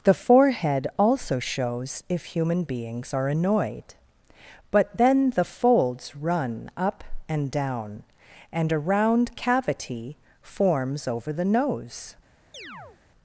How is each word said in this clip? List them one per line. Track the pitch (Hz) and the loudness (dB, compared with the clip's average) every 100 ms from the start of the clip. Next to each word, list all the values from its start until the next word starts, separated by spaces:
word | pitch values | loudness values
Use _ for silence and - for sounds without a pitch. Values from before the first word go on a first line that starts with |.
The | - | 4
forehead | 185 - 247 277 247 156 139 135 - | 2 6 8 8 4 0 0 -2 2
also | 208 269 - 127 | 2 2 -2 -4
shows | - - 123 120 131 - _ | -4 -4 -4 -4 -8 -12 _
if | 175 | -6
human | - 170 165 175 | -4 -2 0 -2
beings | 156 123 113 117 123 | -2 -6 -6 -8 -6
are | 135 135 | -4 -2
annoyed. | 156 180 208 120 120 - - _ _ _ - - - _ | 0 0 0 -2 -6 -16 -20 _ _ _ -20 -20 -20 _
But | 208 - 175 | 2 2 4
then | 247 269 269 | 4 6 2
the | 208 | 2
folds | 175 - 247 233 127 123 - | -2 2 4 4 4 -2 -12
run | 143 156 175 127 113 120 | -6 -2 0 -2 -6 -10
up | - 185 - - - - | -4 -4 -4 -6 -6 -2
and | 151 139 | -2 -2
down, | 147 139 123 107 107 - _ - - - | -2 -2 -4 -6 -12 -18 _ -20 -20 -8
and | 165 160 | -4 0
a | 160 | 0
round | 151 202 220 233 240 | 0 2 2 2 0
cavity | - - 247 - 135 - 120 117 151 _ _ | -2 0 0 0 -6 -6 -10 -10 -14 _ _
forms | - - 196 147 131 147 - | -20 0 2 2 -2 -4 -4
over | 120 151 | -4 -4
the | 151 | -4
nose. | 185 220 277 120 120 - - - _ _ _ - 1077 1077 587 415 _ _ | 0 2 0 -4 -8 -16 -18 -20 _ _ _ -20 -18 -18 -20 -20 _ _